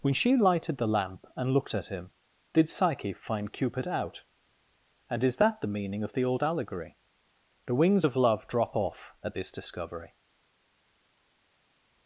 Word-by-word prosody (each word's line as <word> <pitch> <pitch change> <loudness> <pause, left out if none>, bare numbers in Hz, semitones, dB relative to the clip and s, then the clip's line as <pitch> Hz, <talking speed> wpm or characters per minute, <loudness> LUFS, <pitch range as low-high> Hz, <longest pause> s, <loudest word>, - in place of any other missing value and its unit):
When 140 -1 +2
she 245 - +5
lighted 175 - +3
the 120 - 0
lamp 95 -4 -1
and 130 +1 -1
looked 140 -4 +1
at 95 -5 -3
him, 90 -2 -8 0.4
did 160 -1 +5
Psyche 160 - +1
find 105 +1 -5
Cupid 130 0 -2
out; - - -4 0.9
and 120 +1 -2
is 130 -1 +4
that 220 +4 +3
the - - -2
meaning 105 0 -4
of 105 - -6
the 130 - +1
old 125 +1 0
allegory? 150 - -3 0.7
The 125 - 0
wings 175 +4 +5
of 140 -5 +3
love 120 -5 +3
drop - - 0
off - - -3
at - - -5
this - - -3
discovery. - - -5
125 Hz, 160 wpm, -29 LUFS, 105-160 Hz, 0.9 s, she